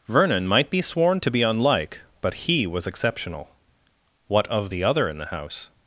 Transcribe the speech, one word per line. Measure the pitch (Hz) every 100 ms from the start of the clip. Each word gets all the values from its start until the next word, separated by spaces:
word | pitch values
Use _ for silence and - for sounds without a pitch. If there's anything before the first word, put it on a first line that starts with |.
| -
Vernon | 120 185 95 92
might | 107 147
be | 185
sworn | 170 170 170 185
to | 143
be | 120
unlike. | 113 113 135 104 76 - - _
But | 95 -
he | - 170 95
was | 87
exceptional. | 92 - 117 - - 80 - _ _ _ _ _ _ _ _
What | 104 -
of | 110 98
the | 92
other | 95 151 98
in | 76
the | 76
house? | 82 73 - - _